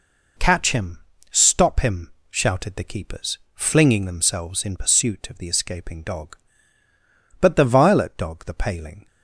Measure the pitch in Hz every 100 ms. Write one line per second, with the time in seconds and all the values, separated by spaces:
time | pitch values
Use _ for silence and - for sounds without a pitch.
0 | _ _ _ _ - 180 - 127 92 82
1 | _ _ _ - - - 175 - 123 87
2 | 85 - _ - 120 92 - - 87 107
3 | - - - - _ - - 156 151 107
4 | 95 87 - 92 82 95 104 92 - -
5 | 120 98 - - 85 - - 90 - 82
6 | 78 87 78 - _ _ _ _ _ _
7 | _ _ _ _ 185 - 131 131 165 180
8 | 90 - 80 80 - - 104 87 78 95
9 | _ _